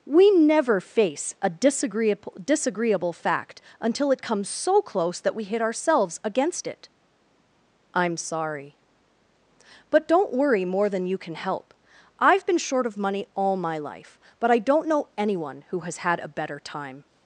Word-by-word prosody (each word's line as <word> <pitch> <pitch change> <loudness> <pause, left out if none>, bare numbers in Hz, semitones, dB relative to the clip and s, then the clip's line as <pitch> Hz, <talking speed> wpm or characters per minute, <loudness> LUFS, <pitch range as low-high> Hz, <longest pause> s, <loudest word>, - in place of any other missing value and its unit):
"We 355 +8 +8
never 310 - +5
face 180 -4 -1
a 195 - +3
disagreeable 220 - 0
disagreeable 230 - 0
fact 175 - -3 0.2
until 250 +5 0
it 260 - 0
comes 200 -4 -3
so 380 - +2
close 175 - -3
that 195 -1 -2
we 225 - -6
hit 230 +3 -4
ourselves 225 - +1
against 260 - -1
it. - - -11 1.0
I'm 175 -2 +1
sorry; 155 -3 -6 1.2
but 310 +1 +4
don't 350 +2 +3
worry 250 -7 +2
more 195 +3 +1
than 190 -2 -3
you 190 +1 -3
can 175 -4 -11
help. 185 +3 -6 0.4
I've 375 +2 +5
been 375 -4 +3
short 260 -5 -1
of 210 -3 -11
money 200 0 -3
all 195 0 +1
my 165 -3 -4
life, 145 -2 -12 0.2
but 235 - +1
I 240 - +7
don't 285 +7 +2
know 300 -3 0
anyone 175 -9 -3
who 185 -2 -5
has 170 -2 -8
had 175 -2 0
a - - -10
better 150 -1 -8
time. 145 -2 -11
205 Hz, 165 wpm, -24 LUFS, 175-275 Hz, 1.2 s, We